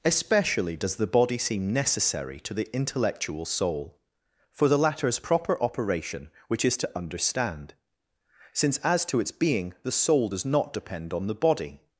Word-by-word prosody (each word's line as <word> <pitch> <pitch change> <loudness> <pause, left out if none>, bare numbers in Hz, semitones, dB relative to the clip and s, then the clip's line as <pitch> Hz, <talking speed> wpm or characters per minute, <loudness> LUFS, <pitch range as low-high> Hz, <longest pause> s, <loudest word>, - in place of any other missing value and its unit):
Especially 165 - +3
does 95 +3 -3
the 110 0 -1
body 120 0 +3
seem 100 -5 -1
necessary 70 - +1
to - - -7
the 110 +2 -4
intellectual 125 - -2
soul, 70 -3 -2 0.5
for 150 - +2
the 145 0 +4
latter's 155 -5 +1
proper 170 0 0
operation 80 - -3 0.2
which 115 +1 -1
is 125 -1 +4
to - - -3
understand: 80 -3 -2 0.8
since 145 -2 +2
as 175 +2 +3
to 175 - 0
its - - -1
being 95 - 0
the 130 - -4
soul 135 -4 +4
does 95 -3 -4
not 145 +1 0
depend 85 -3 -7
on 100 - -3
the 110 - -2
body. 90 - 0
120 Hz, 160 wpm, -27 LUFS, 90-150 Hz, 0.8 s, the